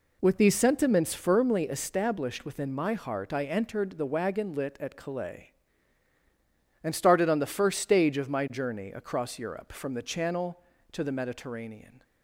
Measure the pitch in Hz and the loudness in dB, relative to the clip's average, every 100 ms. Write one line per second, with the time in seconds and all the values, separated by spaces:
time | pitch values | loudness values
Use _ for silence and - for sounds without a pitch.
0 | _ _ 185 - 208 - 240 285 277 190 | _ _ 2 6 6 6 4 4 4 4
1 | 160 - - 196 254 208 151 139 - 190 | 2 -2 2 4 4 2 0 -4 -4 -2
2 | 220 190 127 - 151 143 139 135 175 226 | -2 -2 -4 -6 -10 -6 -6 -4 -4 -4
3 | - 104 98 143 143 180 226 214 196 175 | -4 -6 -4 -4 -2 -2 -2 -4 -4 -4
4 | 143 151 185 196 208 143 139 - 139 - | -2 0 0 -2 -4 -4 -4 -6 -10 -10
5 | - 131 90 - - _ _ _ _ _ | -8 -6 -6 -10 -18 _ _ _ _ _
6 | _ _ _ _ _ _ _ _ 147 156 | _ _ _ _ _ _ _ _ -6 4
7 | 185 175 165 151 139 - 202 - - 202 | 6 6 6 2 0 0 0 0 4 6
8 | 160 139 139 139 139 135 127 107 95 117 | 6 2 -2 -2 -2 -4 -4 -6 -10 -12
9 | - 139 123 - 110 82 - - 139 123 | -4 -4 -4 -6 -8 -8 -12 -10 -6 -6
10 | 120 175 165 175 180 170 _ _ _ - | -6 -4 -2 -2 -6 -8 _ _ _ -6
11 | 143 135 123 120 135 117 113 107 - 127 | -4 -4 -6 -8 -10 -10 -10 -14 -20 -20
12 | _ _ | _ _